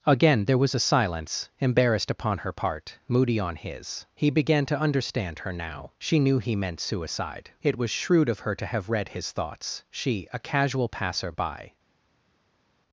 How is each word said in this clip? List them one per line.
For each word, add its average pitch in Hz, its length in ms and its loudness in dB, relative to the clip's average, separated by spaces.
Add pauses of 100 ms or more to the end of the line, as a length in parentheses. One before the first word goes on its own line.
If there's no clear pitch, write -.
Again 135 400 6
there 131 120 4
was 131 160 2
a 131 60 0
silence, 87 800 0
embarrassed 123 500 4
upon 107 300 -2
her 95 120 -6
part, - 460 -6 (100)
moody 120 320 2
on 87 160 -2
his. - 600 -10
He 147 160 2
began 147 360 2
to 143 120 -2
understand 123 600 -2
her 95 140 -6
now. 85 460 -8
She - 180 0
knew 135 220 4
he 107 160 0
meant 92 240 -2
suicide. - 720 -6 (100)
It 139 160 0
was 117 140 -2
shrewd 165 360 4
of 113 120 -2
her 107 160 -2
to - 100 -6
have 101 240 -4
read 107 200 0
his - 220 -8
thoughts, - 600 -6
she, 107 420 -2
a 113 60 -8
casual 135 500 0
passer 90 420 -4
by. 82 420 -6 (1200)